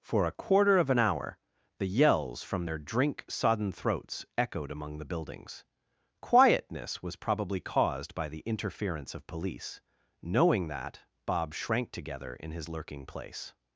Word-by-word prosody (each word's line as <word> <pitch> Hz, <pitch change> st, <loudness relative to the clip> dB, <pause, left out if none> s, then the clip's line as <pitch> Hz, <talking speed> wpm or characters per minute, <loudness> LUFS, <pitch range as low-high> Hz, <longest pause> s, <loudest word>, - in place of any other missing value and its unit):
For -, -, +1 dB
a -, -, -1 dB
quarter 200 Hz, 0 st, +5 dB
of 170 Hz, -, +4 dB
an 130 Hz, -2 st, +4 dB
hour 100 Hz, -11 st, +1 dB, 0.4 s
the 95 Hz, -, -1 dB
yells 95 Hz, -, +4 dB
from 90 Hz, -2 st, -3 dB
their 80 Hz, -1 st, -3 dB
drink 125 Hz, -, 0 dB
sodden 105 Hz, -3 st, +1 dB
throats -, -, -3 dB
echoed -, -, -1 dB
among 75 Hz, 0 st, -8 dB
the 75 Hz, -, -9 dB
buildings. 80 Hz, -3 st, -8 dB, 0.6 s
Quietness -, -, +5 dB
was 90 Hz, -1 st, -5 dB
probably 100 Hz, -1 st, -2 dB
caused -, -, 0 dB
by 80 Hz, -, -2 dB
the 80 Hz, +1 st, -10 dB
interference 100 Hz, -, -4 dB
of -, -, -14 dB
police; 85 Hz, +2 st, -6 dB, 0.4 s
knowing 105 Hz, -, +4 dB
that, 75 Hz, -, -7 dB, 0.3 s
Bob 80 Hz, -2 st, -1 dB
shrank 115 Hz, +9 st, -1 dB
together 70 Hz, -4 st, -8 dB
in 80 Hz, 0 st, -10 dB
his 85 Hz, 0 st, -7 dB
lurking 75 Hz, -4 st, -8 dB
place. -, -, -9 dB
90 Hz, 155 wpm, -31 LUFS, 75-110 Hz, 0.6 s, quarter